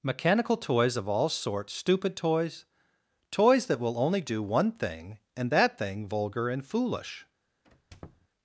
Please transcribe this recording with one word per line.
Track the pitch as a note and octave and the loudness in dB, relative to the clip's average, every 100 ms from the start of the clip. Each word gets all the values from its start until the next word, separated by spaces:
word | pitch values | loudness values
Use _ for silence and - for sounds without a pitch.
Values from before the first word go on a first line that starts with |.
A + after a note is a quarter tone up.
Mechanical | C3+ B2+ E3 A3 A3+ - | -4 0 2 2 2 -2
toys | - A#2+ B2 A#2 | 2 4 4 0
of | G2 | -2
all | G#2 D3 | 0 0
sorts, | - B2 G2+ G#2 | -2 -4 -4 -6
stupid | - - F#3+ F#3+ F#3+ | -6 0 2 0 -2
toys, | E3 D#3+ E3 - - _ _ _ _ _ _ | 0 0 -2 -8 -20 _ _ _ _ _ _
toys | - A3 C4 - | 4 6 6 2
that | B2+ | 0
will | A#2+ A#2+ | 0 0
only | C#3 G3 | 2 0
do | C#3 A2+ | 0 -2
one | G2+ A#2+ G#3+ | 2 2 2
thing, | A3 G2+ D#2+ F2 G#2+ _ - | 0 -6 -6 -12 -16 _ -6
and | B2 | 0
that | D3+ A#3 - | 2 2 0
thing | G2+ G2 G#2 | -4 -4 -4
vulgar | G#2+ G#2 A#2 A#2+ | -2 -2 -2 -2
and | C3 | -4
foolish. | C3+ A3+ B3 B2 - - - _ _ _ _ _ _ - - _ _ _ | -4 -2 -2 -4 -6 -14 -18 _ _ _ _ _ _ -20 -20 _ _ _